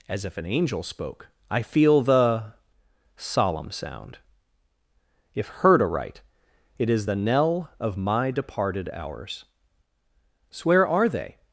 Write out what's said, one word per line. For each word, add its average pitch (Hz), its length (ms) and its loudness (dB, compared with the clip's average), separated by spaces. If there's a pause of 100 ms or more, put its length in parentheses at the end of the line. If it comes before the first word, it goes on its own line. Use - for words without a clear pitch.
As - 180 -4
if 87 120 -8
an 82 80 -8
angel 107 380 -2
spoke, - 460 -10 (200)
I 113 120 -2
feel 151 400 4
the. 117 520 2 (640)
solemn - 560 -2
sound. 62 480 -12 (1120)
If - 140 -4
heard 185 340 4
aright, 80 400 -2 (560)
It 113 120 0
is 110 180 0
the 101 120 -2
knell 151 640 0
of 104 180 -4
my 110 340 0
departed 98 600 -4
hours; 73 520 -12 (1040)
so - 140 -18
Where 180 220 4
are 196 220 2
they 110 300 -6 (140)